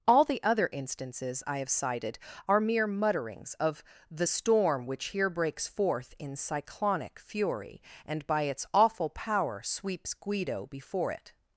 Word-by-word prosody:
All 265 +6 +10
the 280 -5 -1
other 220 +1 +4
instances 130 -1 -5
I 145 -1 -2
have 135 -1 -5
cited 120 -3 0 0.3
are 200 +2 +7
mere 220 0 +3
mutterings 200 - -1
of 155 -1 -1 0.3
the 170 +2 -1
storm 175 - +4
which 135 0 -4
here 195 -1 +1
breaks 165 -3 -1
forth 175 - -1
in 140 -2 -9
cyclonic 160 +6 -2
fury, 210 -1 -4 0.2
and 155 -1 -5
by 155 -1 +2
its 140 -2 -2
awful 210 -6 +5
power 200 0 -1
sweeps 190 -4 -3
Guido 200 -2 -3
before 170 - -4
it. 320 - -11
170 Hz, 150 wpm, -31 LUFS, 140-210 Hz, 0.3 s, All